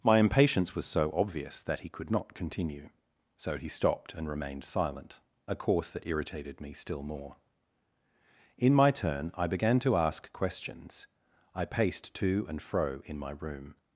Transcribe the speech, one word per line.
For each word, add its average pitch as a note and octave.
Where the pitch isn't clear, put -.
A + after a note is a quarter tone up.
My A2
impatience G#2+
was E2
so D#2
obvious D#2+
that D#2
he E2+
could D#2+
not G2+
continue, D2+
so D2+
he C2+
stopped -
and D#2+
remained C#2+
silent, C#2+
a G2
course F2+
that -
irritated D2+
me D2
still D2
more. C#2+
In B2+
my C#3
turn D#2
I F2
began G#2+
to A#2+
ask D#2+
questions; -
I F2+
paced -
to G2
and D#2
fro C#2
in D2+
my C#2
room. D2